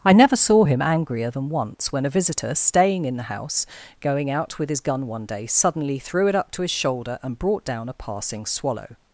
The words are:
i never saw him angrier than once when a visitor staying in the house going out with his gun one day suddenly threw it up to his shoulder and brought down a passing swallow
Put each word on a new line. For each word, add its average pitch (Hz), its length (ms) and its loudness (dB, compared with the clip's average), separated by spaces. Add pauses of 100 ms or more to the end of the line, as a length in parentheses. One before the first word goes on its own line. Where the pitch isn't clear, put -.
i 190 100 8
never 240 260 10
saw 220 260 6
him 139 180 4
angrier 143 520 0
than 135 180 -6
once 131 420 -4
when 135 140 -2
a 143 40 0
visitor 135 440 -2
staying 185 520 2
in 127 100 -4
the 117 180 -8
house 104 340 -6 (360)
going 143 280 -2
out 143 300 -4
with 147 100 -4
his 147 120 -4
gun 135 260 -4
one 110 180 -8
day 107 220 -8
suddenly 143 520 0
threw 190 280 -2
it 196 80 0
up 185 180 -2
to 180 100 -6
his 170 80 -2
shoulder 123 520 -4
and 127 160 -8
brought 196 240 -2
down 117 240 -6
a 127 60 -10
passing 104 520 -10
swallow 110 520 -6 (160)